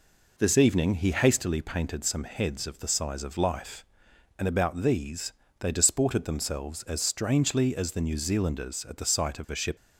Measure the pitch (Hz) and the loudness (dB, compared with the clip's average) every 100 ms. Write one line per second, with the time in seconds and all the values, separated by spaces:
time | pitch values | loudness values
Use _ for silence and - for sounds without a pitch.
0 | _ _ _ _ 101 - 135 92 85 95 | _ _ _ _ 4 6 6 6 2 2
1 | 95 82 131 123 92 80 - 87 80 76 | 2 4 4 4 0 -2 -2 -4 -2 -4
2 | - 85 76 - 92 69 80 - - - | -4 -4 -8 -2 -2 -2 -10 -8 -4 -2
3 | 73 69 71 87 90 78 - - - _ | -2 -6 -6 0 0 0 -10 -16 -20 _
4 | _ - _ - 95 90 87 80 123 104 | _ -20 _ -4 0 2 2 2 0 0
5 | 71 82 - _ _ _ 90 82 82 - | -2 -8 -10 _ _ _ -4 2 2 4
6 | 135 107 82 76 - 71 71 80 - 80 | 0 0 -2 -4 -4 -6 -8 -10 -6 -4
7 | - - 110 139 139 147 127 - 87 87 | -4 -2 2 2 2 2 0 0 -4 -2
8 | 80 78 78 104 90 69 65 - - - | -2 -2 0 2 2 -2 -6 -10 -12 -6
9 | - - 76 - 76 73 - - _ | -2 0 -2 -4 -8 -4 -4 -6 _